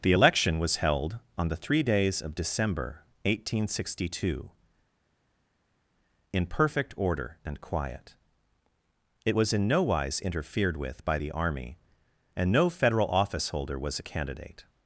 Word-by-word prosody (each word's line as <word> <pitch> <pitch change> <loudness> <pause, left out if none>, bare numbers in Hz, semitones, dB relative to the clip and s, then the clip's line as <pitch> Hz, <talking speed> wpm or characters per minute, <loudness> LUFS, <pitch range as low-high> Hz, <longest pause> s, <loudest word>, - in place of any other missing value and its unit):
The 95 - +5
election 80 -2 +7
was 80 -1 +2
held 75 - 0 0.2
on 85 -1 0
the 80 - -3
three 145 - +2
days 100 -6 +2
of 75 -1 -9
December, 90 +2 -2 0.2
eighteen 110 +1 0
sixty 95 -3 -4
two, 85 - -3 1.8
in 95 -3 +1
perfect 145 - +1
order 85 -9 -2
and 70 -2 -8
quiet; - - -6 1.1
it 110 - +2
was 110 0 +3
in 105 -2 +2
no 160 +11 +4
wise 70 - 0
interfered 85 0 -2
with 65 -3 -8
by 75 - +1
the 75 0 -4
army, 75 -6 -3 0.6
and 90 +1 +1
no 170 - +6
Federal 120 - +3
office 100 +2 +1
holder 70 -2 -5
was - - -4
a - - -20
candidate. - - -8
90 Hz, 145 wpm, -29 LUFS, 80-110 Hz, 1.8 s, election